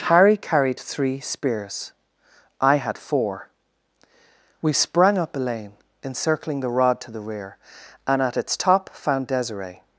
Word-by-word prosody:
Harry 190 +5 +7
carried 140 -9 +1
three 135 -1 -3
spears. 115 -8 -4 0.7
I 135 +2 +6
had 120 -7 -3
four. - - -3 1.1
We 155 -2 +1
sprang 185 +7 +5
up 165 -4 -3
a - - -3
lane 115 -5 -5 0.3
encircling 145 +2 -2
the 125 - -2
rod 125 0 +2
to 120 - -11
the 110 - -8
rear 105 -2 -9 0.5
and 135 0 +3
at 125 -2 -1
its - - 0
top 190 +1 +3
found 135 -3 -2
Desiree. 110 -8 -4
130 Hz, 145 wpm, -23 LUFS, 115-155 Hz, 1.1 s, Harry